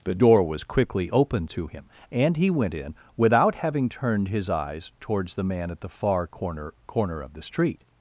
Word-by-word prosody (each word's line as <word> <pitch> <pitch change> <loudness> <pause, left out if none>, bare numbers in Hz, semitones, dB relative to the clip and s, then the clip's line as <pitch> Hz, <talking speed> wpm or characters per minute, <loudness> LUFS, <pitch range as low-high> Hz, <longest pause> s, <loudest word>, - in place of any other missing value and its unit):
The 90 - -3
door 115 -1 +7
was 80 -2 -5
quickly 100 -9 -1
opened 125 - +2
to - - -6
him, - - -16 0.2
and 150 +7 +2
he 190 +4 +3
went 125 - 0
in 80 0 -8 0.2
without 115 - +5
having 150 -6 -1
turned 110 -6 -1
his 100 -2 -3
eyes 80 +4 -4
towards 95 -4 -4
the 100 - -5
man 90 -2 -3
at 85 - -12
the 95 - -10
far 90 0 -1
corner 80 -3 -8
corner 90 - -2
of 75 0 -12
the 80 +1 -15
street. - - -2
95 Hz, 200 wpm, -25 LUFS, 85-120 Hz, 0.2 s, door